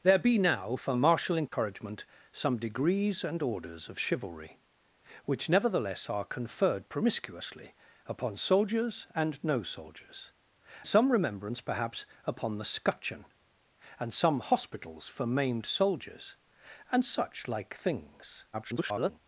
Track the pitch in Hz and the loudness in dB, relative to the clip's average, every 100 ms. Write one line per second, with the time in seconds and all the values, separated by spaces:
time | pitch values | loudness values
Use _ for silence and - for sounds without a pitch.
0 | 180 190 240 226 185 113 95 131 - 123 | 6 6 6 6 4 2 -2 -2 0 4
1 | 147 170 - 165 147 - 107 101 101 107 | 6 6 2 0 0 -2 -2 -4 -8 -8
2 | - - - - 147 120 113 110 151 196 | -12 -20 -20 -2 0 0 -2 0 2 2
3 | 208 190 156 165 139 101 85 82 - 101 | 0 0 -4 -2 0 -2 -6 -12 -12 -6
4 | - 156 101 82 78 - _ _ _ _ | -2 -2 -2 -10 -14 -16 _ _ _ _
5 | - - - 135 - 180 220 185 104 95 | -20 -12 -4 -4 4 4 4 0 -2 -4
6 | - 104 98 - 117 - 190 101 - 143 | -4 -4 -4 -6 -8 2 2 2 -4 0
7 | 220 - - 85 - - - _ - _ | 0 0 -8 -10 -12 -14 -20 _ -20 _
8 | - 113 123 98 - 190 208 226 233 - | -10 -4 -4 -4 4 4 6 0 -2 -6
9 | - 165 156 147 156 131 92 - 78 - | -6 -2 -2 0 0 0 0 -10 -12 -16
10 | - - - _ _ _ - - - 202 | -18 -18 -18 _ _ _ -20 -12 4 6
11 | 262 233 143 101 101 120 - 101 117 - | 6 4 2 -2 -6 -6 -4 -2 -4 -6
12 | - - - 131 120 107 107 - - - | -14 -6 -6 -2 -4 -2 -4 0 0 0
13 | - - - _ _ _ _ _ - - | -8 -10 -16 _ _ _ _ _ -20 -8
14 | 117 - 165 139 - - - 104 82 80 | -6 2 4 2 2 2 2 -10 -12 -12
15 | - - 120 131 135 117 101 - 196 160 | -14 -4 0 2 2 -2 -4 2 2 2
16 | - - - - _ _ - - - 254 | -6 -14 -16 -18 _ _ -20 -20 0 2
17 | 247 - - - - 110 101 - 190 120 | 2 -2 -2 -4 -4 -4 -6 -2 0 -2
18 | - - - - - 110 - 117 - 104 | -6 -20 -20 -20 -10 -10 -6 -4 -2 0
19 | 165 156 | -2 -2